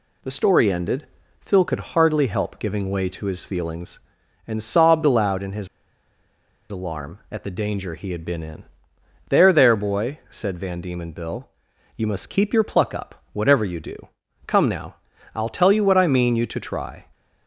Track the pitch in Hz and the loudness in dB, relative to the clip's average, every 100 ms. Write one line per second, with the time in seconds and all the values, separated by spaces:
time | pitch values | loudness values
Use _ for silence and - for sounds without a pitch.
0 | _ _ 135 - 202 170 110 90 90 135 | _ _ -10 -2 4 4 4 2 -2 -4
1 | - _ _ _ - 196 180 202 - 170 | -6 _ _ _ 2 2 4 -2 -2 2
2 | 160 151 127 104 87 - 104 104 98 98 | 2 2 0 0 -4 -4 -4 -2 -2 -2
3 | 92 - 101 90 - 90 82 82 87 - | -2 -2 -4 -4 -4 -4 -4 -6 -10 -16
4 | _ _ _ _ - 110 - 170 165 160 | _ _ _ _ -8 -6 0 4 4 4
5 | 147 120 104 95 98 104 92 _ _ _ | 4 2 2 -2 -4 -6 -10 _ _ _
6 | _ _ _ _ _ _ _ 95 90 76 | _ _ _ _ _ _ _ -8 -6 -6
7 | 71 95 _ 104 98 92 104 101 90 80 | -10 -14 _ -10 -8 -4 -4 -2 -6 -8
8 | 95 85 82 85 80 78 - _ _ _ | -6 -6 -6 -6 -6 -12 -18 _ _ _
9 | _ _ _ 139 190 156 127 110 101 101 | _ _ _ 4 6 6 6 4 0 -2
10 | 117 147 _ - 104 87 92 87 87 87 | -4 -8 _ -6 -6 -4 -6 -6 -6 -6
11 | 85 80 82 104 - _ _ _ _ - | -8 -8 -6 -8 -10 _ _ _ _ -4
12 | 107 101 - - 202 226 214 - 143 - | -2 -2 -2 0 2 0 2 0 0 -4
13 | - - _ 104 113 135 104 85 - - | -10 -20 _ -2 4 4 2 -4 -8 -12
14 | - _ _ _ - 202 139 85 78 _ | -16 _ _ _ -2 2 2 -2 -8 _
15 | _ _ - 110 113 - 185 214 202 185 | _ _ -12 -8 -6 2 2 4 2 2
16 | 175 131 123 117 117 120 - 85 67 65 | 4 2 2 0 -2 -4 -6 -6 -6 -12
17 | - _ _ _ | -20 _ _ _